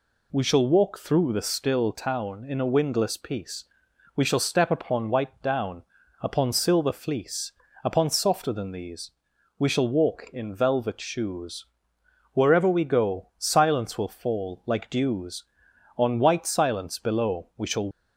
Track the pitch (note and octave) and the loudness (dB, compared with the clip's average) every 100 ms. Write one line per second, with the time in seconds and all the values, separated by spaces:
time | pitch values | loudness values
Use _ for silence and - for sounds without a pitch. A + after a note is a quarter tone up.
0 | _ _ _ C#3 B2+ D3 B2 F3 G3 - | _ _ _ -2 2 4 6 4 2 -4
1 | - D#3 D#3 G#2 - - C#3 C3 A2+ - | 0 2 2 0 -2 -4 0 0 0 -2
2 | C3+ B2+ G2+ G2 C3 C3+ B2+ C3+ D3 A#2 | -6 -4 -6 -10 -8 -4 2 2 2 0
3 | G#2+ - - B2 - - - _ _ _ | 0 -2 -6 -8 -8 -14 -16 _ _ _
4 | _ - C3+ C3+ - - F3 D#3+ - A#2+ | _ -2 2 2 2 2 2 0 -2 -4
5 | A2 B2+ C#3 _ C3+ C3+ G2 F2 _ _ | 0 0 -2 _ -4 -2 -4 -8 _ _
6 | _ _ - - B2+ - - F3 C#3+ - | _ _ -4 0 0 0 2 2 2 -4
7 | - C#3 - - - _ _ - B2+ E3 | -6 -6 -8 -10 -10 _ _ -8 0 0
8 | D#3+ - G3+ F3 - G#2 F#2+ F#2 F2 E2+ | 2 0 0 -2 -4 -6 -6 -8 -10 -12
9 | - _ _ _ _ _ C#3 C#3+ A#2+ C#3+ | -16 _ _ _ _ _ 0 2 2 2
10 | D3 - - C3 G#2+ G2 B2+ C3+ A2 - | 2 0 -12 -10 -10 0 2 2 -2 -8
11 | - - G#2+ F2+ F2 - - _ _ _ | -10 -6 -6 -6 -10 -14 -18 _ _ _
12 | _ _ _ - C#3 E3+ F#3 F3 C#3+ C3 | _ _ _ 2 6 6 4 0 2 2
13 | G#2 F#2 - _ - D#3 D#3 C#3+ A2+ - | 2 -2 -10 _ 2 4 4 2 -2 -4
14 | G2+ - B2 A2 F#2+ F2+ - A2 - B2 | -6 -4 -4 -4 -6 -8 -4 -4 -2 -2
15 | C3+ G2+ F2+ - _ _ _ _ _ - | 0 -2 -6 -14 _ _ _ _ _ 0
16 | A#2+ A#2 C#3+ E3+ - - D3 G#2 F#2 - | 0 4 4 2 -2 0 2 0 -6 -6
17 | A2+ A2 A2+ F2 - - G#2+ A2+ G2+ - | -2 0 0 -2 -8 -10 -4 -4 -4 -8
18 | _ | _